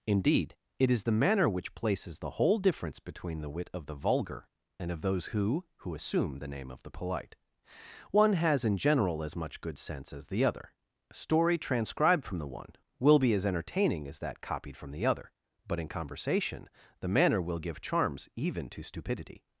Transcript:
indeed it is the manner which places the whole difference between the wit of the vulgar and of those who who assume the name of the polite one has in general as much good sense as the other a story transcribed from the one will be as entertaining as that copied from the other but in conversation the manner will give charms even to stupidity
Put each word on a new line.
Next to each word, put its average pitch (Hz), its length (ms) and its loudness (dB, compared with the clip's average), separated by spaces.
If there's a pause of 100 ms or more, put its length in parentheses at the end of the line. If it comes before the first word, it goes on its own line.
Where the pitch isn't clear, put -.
indeed 104 480 4 (240)
it 131 100 6
is 123 140 4
the 117 80 2
manner 156 360 4
which 90 280 -2
places 95 440 -2
the 76 120 -4
whole 165 260 2
difference 180 420 -2
between 82 420 -6
the 76 80 -6
wit 76 240 -6
of 85 120 -6
the 76 100 -8
vulgar 98 540 -2 (300)
and 87 120 -2
of 80 100 -4
those 95 260 0
who 110 380 0 (120)
who 87 180 -6
assume 78 440 0
the 69 80 -6
name 67 240 -8
of 65 120 -14
the - 80 -12
polite - 440 -4 (760)
one 208 240 6
has 160 320 4
in 101 120 4
general 98 440 2
as 78 140 -4
much 80 260 -6
good 80 160 -4
sense 71 340 -6
as 73 180 -10
the 107 140 0
other - 300 -2 (380)
a - 20 -20
story 165 460 2
transcribed 147 680 0
from 90 140 -4
the 73 80 -4
one 52 260 -10 (240)
will 147 220 8
be 131 160 6
as 95 100 0
entertaining 92 640 0
as 73 100 -10
that 73 240 -6
copied 69 340 -6
from 71 140 -12
the 73 160 -4
other 123 260 -2 (360)
but 82 120 0
in 80 80 -4
conversation - 800 -4 (340)
the 92 120 -2
manner 131 260 4
will 85 200 -2
give 80 200 -6
charms 123 560 -2
even 110 360 -4
to - 100 -10
stupidity - 640 -8 (180)